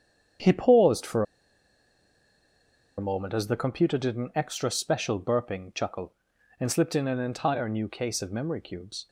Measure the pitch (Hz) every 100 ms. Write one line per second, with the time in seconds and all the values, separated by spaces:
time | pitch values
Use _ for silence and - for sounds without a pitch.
0 | _ _ _ _ 185 180 - 240 180 110
1 | - 117 104 _ _ _ _ _ _ _
2 | _ _ _ _ _ _ _ _ _ -
3 | 98 95 95 113 104 120 135 - 170 139
4 | 127 117 123 156 147 - 127 - - 151
5 | - 101 98 120 120 98 92 - 101 -
6 | 87 _ _ _ _ _ 127 - 165 151
7 | 135 127 123 123 151 139 117 110 104 -
8 | 120 - 95 107 156 131 - 87 92 -
9 | -